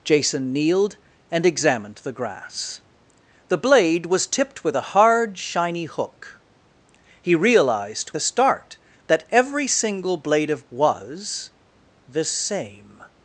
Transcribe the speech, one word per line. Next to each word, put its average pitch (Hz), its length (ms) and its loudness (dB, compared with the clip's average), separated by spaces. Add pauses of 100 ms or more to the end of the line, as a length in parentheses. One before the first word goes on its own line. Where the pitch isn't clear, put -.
Jason 139 480 2
kneeled 175 460 0 (320)
and 170 160 -2
examined 131 580 0
the 139 80 -6
grass. - 720 -10 (680)
The 185 80 2
blade 175 480 4
was 175 220 0
tipped - 360 -4
with 147 120 0
a 123 140 -4
hard, 226 480 4
shiny 170 480 -4
hook. - 560 -10 (800)
He 175 140 2
realized 135 800 0
a 151 60 -4
start - 560 0 (300)
that 160 240 0
every 269 360 2
single 185 520 -2
blade 151 320 0
of 139 200 -4
was 131 800 -2 (560)
the 147 180 -2
same. 104 800 -8 (200)